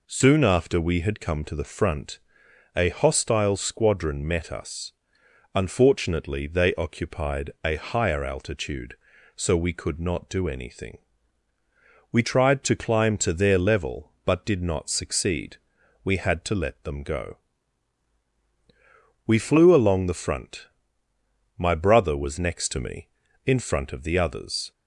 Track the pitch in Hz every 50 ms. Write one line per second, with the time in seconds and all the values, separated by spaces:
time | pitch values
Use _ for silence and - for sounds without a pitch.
0 | _ _ - - - 131 151 156 139 101 92 85 - - - 87 80 85 90 87
1 | 82 110 104 - - - 78 76 76 - 82 73 71 - - - 110 98 76 71
2 | - - - - _ _ _ _ _ _ _ _ _ _ _ - 90 87 - -
3 | - 156 156 - - - 117 107 104 101 101 95 - - - - 117 107 104 90
4 | 82 78 71 71 73 80 87 82 - - - 50 - - - - - - _ _
5 | _ _ _ _ _ _ _ _ _ _ _ 98 95 87 - - 123 139 135 -
6 | - 95 85 78 - 73 71 69 71 73 82 90 90 90 - - 82 - - -
7 | 85 - - - 78 71 71 71 69 71 - _ - 80 78 73 - - - 117
8 | 117 95 78 71 69 67 69 67 - - 71 - - - 76 65 58 62 - _
9 | _ _ _ - _ _ _ - - - 92 85 85 90 82 - - 87 76 80
10 | 85 90 87 - - _ - 95 92 80 67 64 60 58 - - 69 53 - -
11 | _ _ _ _ _ _ _ _ _ _ _ _ _ _ _ _ _ _ _ _
12 | _ _ - 117 120 - - 131 127 135 143 139 - - 117 - - - 113 110
13 | 110 113 107 95 - 98 82 82 101 101 98 90 90 101 110 104 80 64 60 -
14 | - _ _ _ _ - 92 - _ - 104 90 87 85 80 71 - - - -
15 | - - - - - 107 85 65 50 - - _ _ _ _ _ _ _ _ _
16 | _ 98 98 90 - 98 87 82 _ - 110 98 78 67 - _ _ 78 73 71
17 | 71 - 78 65 52 50 50 _ _ _ _ _ _ _ _ _ _ _ _ _
18 | _ _ _ _ _ _ _ _ _ _ _ _ _ _ _ _ _ _ _ _
19 | _ _ _ _ _ - 110 110 - - 143 156 170 180 175 143 110 101 95 95
20 | 92 87 87 - - - 73 65 58 _ - - - _ _ _ _ _ _ _
21 | _ _ _ _ _ _ _ _ _ _ _ - 87 87 85 80 82 98 110 120
22 | 101 82 73 71 71 69 69 - 87 87 82 - - - - 69 58 50 50 -
23 | - _ _ _ _ _ _ _ _ - 131 123 - - - 73 67 - - 65
24 | 76 82 82 90 87 76 - 50 50 50 - - - - _ _ _